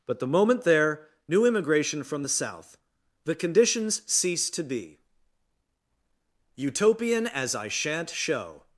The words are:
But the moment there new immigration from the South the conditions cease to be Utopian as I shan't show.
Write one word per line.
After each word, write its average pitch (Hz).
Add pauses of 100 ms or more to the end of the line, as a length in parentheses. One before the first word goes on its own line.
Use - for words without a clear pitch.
But 123
the 127
moment 208
there 151 (200)
new 196
immigration 151
from 143
the 139
South 98 (480)
the 160
conditions 214
cease -
to -
be 110 (1600)
Utopian 226
as 135
I 107
shan't 160
show. 98 (140)